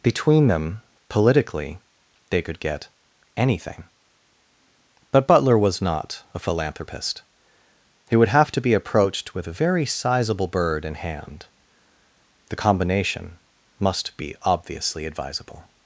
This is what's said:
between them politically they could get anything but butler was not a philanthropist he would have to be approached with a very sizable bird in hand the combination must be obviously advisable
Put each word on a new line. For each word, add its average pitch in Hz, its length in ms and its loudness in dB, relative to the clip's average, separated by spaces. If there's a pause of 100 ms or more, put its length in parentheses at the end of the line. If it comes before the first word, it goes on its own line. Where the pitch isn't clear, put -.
between 151 440 4
them 87 340 0 (280)
politically 104 680 2 (500)
they 90 120 0
could 80 180 -10
get 76 280 -6 (500)
anything 95 460 -2 (1300)
but 135 160 4
butler 135 300 6
was 104 240 2
not 82 420 -4 (100)
a - 60 -8
philanthropist - 840 -6 (880)
he 117 60 2
would 113 140 6
have 147 220 4
to 135 100 -2
be 120 120 2
approached - 600 0
with 87 120 -6
a 85 40 -8
very 160 340 0
sizable 113 640 -2
bird 82 380 -2
in 78 100 -6
hand 76 500 -10 (1040)
the - 60 -6
combination 90 800 -2 (420)
must - 380 -2
be 76 260 -10
obviously 85 640 -4
advisable - 600 -12 (200)